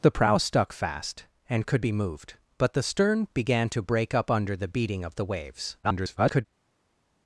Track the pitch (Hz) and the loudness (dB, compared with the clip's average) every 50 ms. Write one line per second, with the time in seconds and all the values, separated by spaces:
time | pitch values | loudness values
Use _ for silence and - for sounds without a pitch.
0 | - 156 - - 214 214 214 190 - - - 131 101 - - - 101 82 - 73 | 6 4 4 6 4 4 4 4 2 2 2 0 0 0 -4 -6 -6 -6 -6 -8
1 | - - - - - _ _ _ _ - 123 113 110 - 143 123 107 117 104 104 | -10 -10 -12 -12 -20 _ _ _ _ -4 -4 -2 0 0 0 0 0 0 0 0
2 | 104 90 78 73 - - - _ _ _ _ _ 131 123 - 143 - - - - | -2 -4 -4 -8 -14 -20 -20 _ _ _ _ _ -2 0 0 -2 -4 -2 0 2
3 | 196 208 214 220 214 - _ 139 113 113 123 117 117 117 - 123 98 - 120 113 | 2 2 2 0 -2 -2 _ -2 0 2 2 2 2 0 -2 -4 -2 0 0 0
4 | 113 - - 120 107 - 120 107 104 98 101 90 98 90 - 127 117 104 104 92 | 0 0 0 -2 2 2 2 2 2 0 -2 -4 -6 -4 -2 -2 -2 -2 -2 -6
5 | 87 82 - - 101 92 101 87 73 69 - - - - - _ - 104 95 90 | -6 -8 -4 -6 -4 -4 -4 -6 -6 -10 -12 -10 -10 -10 -10 _ -2 -2 0 0
6 | 95 92 - - 107 - - 143 107 _ _ _ _ _ _ _ _ _ _ _ | -2 -6 0 0 0 2 2 0 -2 _ _ _ _ _ _ _ _ _ _ _
7 | _ _ _ _ _ | _ _ _ _ _